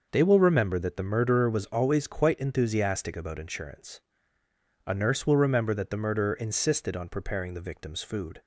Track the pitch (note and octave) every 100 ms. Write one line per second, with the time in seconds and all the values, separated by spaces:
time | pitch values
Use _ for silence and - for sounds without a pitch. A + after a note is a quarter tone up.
0 | _ B2+ F3 G3+ F3+ D3+ G#2 F2+ F2+ -
1 | F#2+ A2 A#2+ B2 A#2+ A2 G2 A#2 C3 D3+
2 | - - D#3 - C3+ C3 A#2 G#2+ G2+ F#2+
3 | F2 E2 E2 D2+ D#2+ - D2 - - -
4 | _ _ _ _ _ _ _ _ - G2
5 | A2 C3 - C#3+ C#3 B2+ A2 G#2 F#2+ G#2
6 | G#2+ G#2+ G#2 - A2 - - D3 - F2+
7 | E2+ G2 - G2+ F2+ F2 F2 D#2 D#2 D#2
8 | - G#2+ E2 F2+